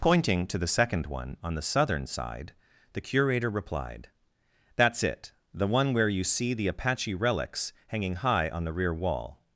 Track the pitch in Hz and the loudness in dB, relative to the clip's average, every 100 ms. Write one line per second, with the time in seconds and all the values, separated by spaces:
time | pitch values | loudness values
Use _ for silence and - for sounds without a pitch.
0 | 170 175 123 90 87 95 85 - 120 87 | 6 6 4 0 0 -2 0 2 2 0
1 | 73 67 64 - 85 80 - 131 143 78 | -2 -6 -8 -8 -6 -4 0 0 0 -2
2 | 65 - 58 58 80 _ _ _ _ - | -4 -6 -6 -8 -12 _ _ _ _ -10
3 | - 131 139 123 117 104 - 76 62 58 | -2 2 2 2 0 -4 -4 -6 -6 -12
4 | - _ _ _ _ _ _ - 120 - | -18 _ _ _ _ _ _ 4 4 4
5 | 92 - - _ _ - 98 123 139 120 | -2 -2 -14 _ _ -2 2 4 4 4
6 | 107 95 90 - 123 120 95 85 127 127 | 2 2 0 0 0 0 -2 0 -4 -2
7 | - 92 120 95 60 - - _ _ 110 | -4 0 0 0 -2 -6 -8 _ _ -4
8 | 95 90 127 104 80 85 82 82 90 82 | -2 -2 0 2 0 -2 -4 0 0 0
9 | 90 65 58 - _ | -2 -2 -6 -14 _